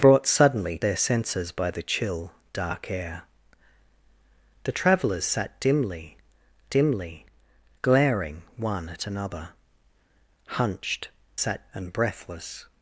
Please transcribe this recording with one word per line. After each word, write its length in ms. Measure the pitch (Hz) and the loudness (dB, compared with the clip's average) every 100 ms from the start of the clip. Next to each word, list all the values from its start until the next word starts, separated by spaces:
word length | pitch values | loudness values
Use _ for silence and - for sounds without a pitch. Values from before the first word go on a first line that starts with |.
Brought 240 | 135 135 | 10 8
suddenly 540 | - - 143 120 85 82 | 4 4 4 4 -4 -2
their 180 | 104 92 | -2 0
senses 540 | - 120 107 95 82 | 0 0 0 -4 -4
by 180 | - 90 | -4 -4
the 140 | 87 | -4
chill 500 | - - 110 85 85 - _ | -6 -4 -4 -4 -8 -16 _
dark 360 | - 87 - - | -6 -6 -6 -6
air, 340 | 92 85 85 - _ _ _ _ _ _ _ _ _ _ _ _ _ | -6 -6 -10 -14 _ _ _ _ _ _ _ _ _ _ _ _ _
the 100 | - | -6
travellers 540 | - 180 190 117 90 - | 0 2 4 2 -2 -2
sat 340 | - 98 _ | -4 -4 _
dimly 560 | 131 147 113 85 80 - _ _ _ _ _ | 2 2 0 -6 -12 -20 _ _ _ _ _
dimly 540 | 135 151 110 87 82 - _ _ _ _ _ | 2 4 2 -4 -12 -20 _ _ _ _ _
glaring 600 | 131 131 143 107 78 78 - - | 4 4 4 2 -2 -8 -16 -6
one 320 | 110 98 82 | -4 -4 -6
at 180 | 80 104 | -8 -6
another, 440 | 101 98 82 85 _ _ _ _ _ _ _ _ _ - | -6 -6 -8 -12 _ _ _ _ _ _ _ _ _ -10
hunched, 600 | - 120 92 - - - _ _ - | 0 0 0 -6 -8 -10 _ _ -6
sat, 340 | - 101 _ | -4 -4 _
and 180 | 113 90 | -10 -8
breathless. 720 | 110 113 - - 85 - - - _ | -2 -2 -2 -12 -12 -12 -14 -18 _